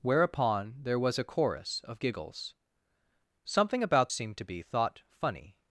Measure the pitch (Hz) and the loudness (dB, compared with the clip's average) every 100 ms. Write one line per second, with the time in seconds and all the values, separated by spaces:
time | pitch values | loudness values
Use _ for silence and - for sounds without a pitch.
0 | 127 143 175 - 120 104 101 131 127 123 | 4 4 4 4 2 2 -2 -8 -2 2
1 | 127 120 123 - 139 71 - - - 117 | 2 0 -2 2 2 0 -8 -10 -10 -4
2 | 127 101 78 - - _ _ _ _ _ | -4 -4 -10 -10 -14 _ _ _ _ _
3 | _ _ _ _ - - 208 254 214 139 | _ _ _ _ -2 0 2 0 2 4
4 | 127 - 110 104 95 90 - 120 113 - | 2 -2 -6 -8 -8 -10 -4 0 0 -4
5 | _ _ 151 80 80 _ _ | _ _ -4 -4 -16 _ _